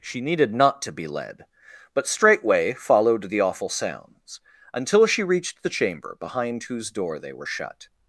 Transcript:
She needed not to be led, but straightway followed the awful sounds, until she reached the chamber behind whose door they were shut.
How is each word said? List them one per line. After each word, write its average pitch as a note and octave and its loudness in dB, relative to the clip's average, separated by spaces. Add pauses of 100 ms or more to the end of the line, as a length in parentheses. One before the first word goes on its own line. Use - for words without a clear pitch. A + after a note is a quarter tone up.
She - -10
needed C#3+ 2
not C3+ 4
to - -10
be D#2+ -10
led, C#2+ -10 (480)
but - -2
straightway G#2+ 2
followed A2 2
the G#2 -2
awful F#2 0
sounds, - -10 (320)
until G3+ 4
she G#3+ 0
reached F3+ -2
the F3+ -2
chamber F2+ -4
behind A#2+ -6
whose A2+ -8
door E2+ -4
they C#2 -12
were C2+ -12
shut. - -10 (180)